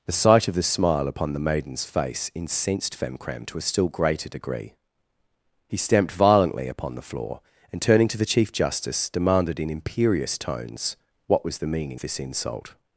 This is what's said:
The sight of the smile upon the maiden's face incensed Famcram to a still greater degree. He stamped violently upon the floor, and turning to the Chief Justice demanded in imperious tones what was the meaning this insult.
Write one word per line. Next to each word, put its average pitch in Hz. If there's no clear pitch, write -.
The -
sight 110
of 90
the 87
smile 78
upon 73
the 71
maiden's 73
face -
incensed -
Famcram 64
to -
a 82
still -
greater 78
degree. 60
He -
stamped 101
violently 95
upon 64
the 62
floor, 60
and 87
turning 113
to -
the 107
Chief 110
Justice -
demanded 87
in 80
imperious 80
tones 60
what -
was -
the 78
meaning 76
this -
insult. 62